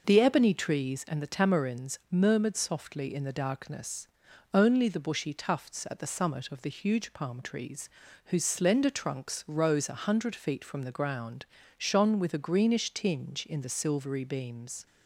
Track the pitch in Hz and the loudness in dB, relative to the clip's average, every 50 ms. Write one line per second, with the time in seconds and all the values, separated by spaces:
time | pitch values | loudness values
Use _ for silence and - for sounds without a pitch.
0 | _ - 202 208 233 269 - 302 240 214 175 - - - 156 143 135 131 135 131 | _ 6 6 8 8 8 6 6 6 6 4 2 0 0 0 0 0 -2 -6 -6
1 | - - 165 151 147 - - - 196 190 190 160 135 127 123 120 131 131 - - | -6 -6 -6 -6 -4 -6 0 2 4 4 4 2 2 -2 -4 -6 -8 -10 -10 -12
2 | _ _ 180 180 190 208 220 220 214 220 190 - - - 170 147 - - - 147 | _ _ 2 4 4 4 4 4 2 -2 -2 -4 -4 -2 -4 -6 -6 -10 -8 -6
3 | 139 - - 143 139 135 127 143 139 135 135 - - - 143 - 120 - - - | -6 -6 -6 -6 -6 -4 -4 -4 -4 -4 -4 -6 -10 -12 -12 -12 -10 -10 -12 -12
4 | - _ _ _ _ _ - - _ _ - 196 202 233 247 254 247 226 165 170 | -14 _ _ _ _ _ -20 -20 _ _ 6 6 6 8 6 4 2 2 0 -2
5 | 143 160 151 - - 156 143 - - - 175 143 - - - - - - - - | -2 -2 -4 -2 -4 -6 -8 -6 -2 -2 -2 -2 -4 -12 -12 -10 -10 -10 -8 -8
6 | 160 - - - 185 165 131 117 131 - 147 127 - 143 - - - 196 220 226 | -8 -8 -2 0 0 0 0 -4 -8 -10 -12 -8 -8 -8 -8 -4 -2 0 0 0
7 | - - _ - 151 127 120 123 123 - - - 123 - 139 - - - _ - | -2 -6 _ -8 -6 -6 -6 -10 -10 -10 -8 -8 -8 -10 -10 -12 -14 -16 _ -20
8 | - - - - _ - - 175 - - - - 180 175 220 269 277 277 - - | -20 -20 -20 -20 _ -2 -2 0 0 0 -2 2 4 4 4 6 2 2 0 0
9 | - 147 139 131 135 - - - - - 151 156 160 160 151 147 139 - 123 - | -4 -4 -6 -6 -8 -10 -10 -10 -10 -6 0 2 4 4 4 2 0 -4 -8 -4
10 | - 202 208 220 220 240 - - - 156 139 - - - - 143 131 127 127 - | -2 0 0 2 0 -2 -6 -4 -4 -4 -4 -4 -6 -10 -8 -6 -6 -6 -4 -2
11 | 143 143 135 123 117 113 117 131 - _ - - - - _ _ - - - 196 | -2 -2 -2 -4 -6 -8 -10 -12 -16 _ -20 -20 -20 -20 _ _ -4 2 4 6
12 | 208 214 220 202 180 160 - 151 139 - 170 196 220 226 233 226 - - _ - | 6 6 4 2 0 0 -2 -4 -2 0 2 4 4 4 4 2 -2 -4 _ -2
13 | - 196 160 127 127 135 139 - - - 156 147 127 127 - - - 156 147 143 | -2 -2 -2 -2 -6 -8 -8 -10 -8 -4 -6 -6 -4 -4 -6 -4 -2 0 -2 -2
14 | 131 143 135 135 131 131 139 135 127 120 120 117 120 123 - - - _ _ _ | -2 -4 -6 -6 -4 -4 -6 -6 -6 -8 -10 -12 -12 -12 -14 -14 -16 _ _ _
15 | _ | _